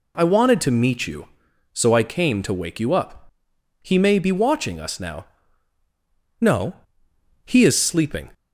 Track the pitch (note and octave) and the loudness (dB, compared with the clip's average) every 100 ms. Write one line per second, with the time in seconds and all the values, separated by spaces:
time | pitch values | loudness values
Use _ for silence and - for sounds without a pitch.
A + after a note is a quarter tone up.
0 | _ - E3+ G#3 B3+ A#3+ C#3+ A#2 B2 B2 | _ -2 2 4 4 2 2 0 0 -2
1 | - D2+ - _ _ _ _ - A#3 A3+ | -8 -10 -16 _ _ _ _ -2 2 2
2 | A#2 - C4+ G3+ - F2+ E2+ - A2+ F3 | 0 -2 -2 -2 -4 -6 -8 -6 -2 -2
3 | - - - _ _ _ _ _ - F#3 | -4 -14 -20 _ _ _ _ _ -2 2
4 | G3+ G3+ F3 F#3 A#3+ D#4 - E2 D#2+ - | 4 2 0 0 0 -2 -4 -8 -12 -10
5 | F2+ D2+ - _ _ _ _ _ _ _ | -10 -10 -16 _ _ _ _ _ _ _
6 | _ _ _ _ A3+ A2+ F#2+ - _ _ | _ _ _ _ 0 0 -4 -10 _ _
7 | _ _ _ _ - B3+ F#3+ - - E3+ | _ _ _ _ 0 4 4 4 0 0
8 | D3 D#2+ C2+ _ _ | -2 -6 -12 _ _